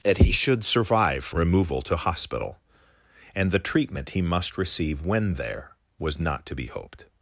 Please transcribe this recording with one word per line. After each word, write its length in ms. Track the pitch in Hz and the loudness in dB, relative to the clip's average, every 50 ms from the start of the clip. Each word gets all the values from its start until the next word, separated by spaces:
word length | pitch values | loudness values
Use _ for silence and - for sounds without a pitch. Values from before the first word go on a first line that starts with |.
| _ | _
That 140 | 101 95 | 0 6
he 140 | - 101 - | 6 6 6
should 340 | - - - 139 131 117 107 | 6 2 2 2 2 2 2
survive 680 | - - 120 110 - 117 110 107 80 67 67 64 - - | 2 2 2 4 2 2 2 2 2 0 -4 -6 -4 -2
removal 480 | 82 85 85 90 95 92 80 67 64 | 0 2 4 4 4 2 2 -2 -4
to 140 | 64 - 85 | -2 -2 -4
hospital, 600 | 80 - 90 87 - - - - 57 50 - - _ _ _ _ _ _ _ _ _ _ _ _ - - - - | -2 0 -2 -2 -2 -4 -4 -4 -6 -6 -8 -10 _ _ _ _ _ _ _ _ _ _ _ _ -20 -20 -10 -4
and 180 | 98 95 95 | -2 0 2
the 80 | 87 95 | 2 0
treatment 500 | - - - 160 143 - - 71 71 - | 0 2 2 2 0 0 -6 -10 -10 -4
he 120 | - 92 | -2 -2
must 360 | 90 85 87 90 90 - - | 0 0 0 0 0 -2 -2
receive 480 | - 92 - - - 85 78 76 71 78 | -4 -2 -2 -2 -2 -2 -2 -4 -4 -2
when 280 | 90 107 110 107 101 87 | -2 0 0 0 0 -2
there, 420 | - 60 55 50 - - - _ _ _ _ _ | -4 -4 -8 -8 -10 -12 -16 _ _ _ _ _
was 220 | _ 76 80 76 78 | _ -6 -6 -4 -2
not 260 | 82 80 73 - - | -4 -4 -4 -6 -8
to 100 | - - | -10 -10
be 120 | 65 62 | -8 -10
hoped. 380 | 60 - 50 50 - - - - _ _ _ | -10 -10 -12 -12 -12 -20 -20 -20 _ _ _